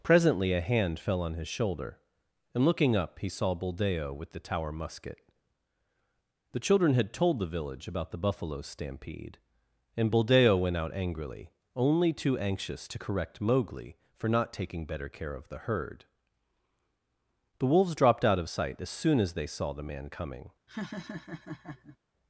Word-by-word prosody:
Presently 160 Hz, -, +6 dB
a 90 Hz, -1 st, +2 dB
hand 95 Hz, -5 st, +1 dB
fell 95 Hz, -3 st, -1 dB
on 85 Hz, -2 st, -4 dB
his 80 Hz, -2 st, -7 dB
shoulder, -, -, -4 dB, 0.5 s
and 125 Hz, +3 st, +4 dB
looking 150 Hz, -7 st, +4 dB
up 90 Hz, -6 st, -2 dB
he 100 Hz, -, -4 dB
saw 95 Hz, 0 st, -1 dB
Buldeo 90 Hz, -4 st, -2 dB
with 70 Hz, +4 st, -11 dB
the -, -, -10 dB
Tower 80 Hz, -4 st, -4 dB
musket. 80 Hz, 0 st, -10 dB, 1.3 s
The 125 Hz, -, -2 dB
children 170 Hz, +1 st, +5 dB
had 115 Hz, -5 st, +1 dB
told 175 Hz, -3 st, +3 dB
the 95 Hz, -, -1 dB
village 75 Hz, -6 st, -7 dB
about -, -, -5 dB
the -, -, -7 dB
buffalo 85 Hz, -6 st, -3 dB
stampede, 70 Hz, -2 st, -11 dB, 0.6 s
and 115 Hz, -1 st, +1 dB
Buldeo 115 Hz, -1 st, +7 dB
went 90 Hz, -1 st, 0 dB
out 80 Hz, -1 st, -3 dB
angrily, 85 Hz, -6 st, -6 dB, 0.2 s
only 160 Hz, +7 st, +4 dB
too 140 Hz, -3 st, 0 dB
anxious 95 Hz, -1 st, -4 dB
to -, -, -8 dB
correct -, -, -5 dB
Mowgli 120 Hz, -1 st, 0 dB, 0.2 s
for 110 Hz, -, -4 dB
not 115 Hz, +1 st, +2 dB
taking 90 Hz, -4 st, -6 dB
better 75 Hz, -2 st, -7 dB
care 75 Hz, -1 st, -8 dB
of 65 Hz, -, -13 dB
the -, -, -11 dB
herd. -, -, -5 dB, 1.5 s
The -, -, +1 dB
wolves 175 Hz, +4 st, +5 dB
dropped 120 Hz, -4 st, +5 dB
out 100 Hz, -5 st, +6 dB
of 85 Hz, -, -4 dB
sight -, -, -4 dB
as -, -, -7 dB
soon 155 Hz, -6 st, +3 dB
as 90 Hz, -5 st, 0 dB
they 75 Hz, -4 st, -4 dB
saw 70 Hz, -, -4 dB
the 75 Hz, +1 st, -11 dB
man 70 Hz, -1 st, -9 dB
coming. 65 Hz, -, -10 dB
95 Hz, 160 wpm, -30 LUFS, 80-120 Hz, 1.5 s, Buldeo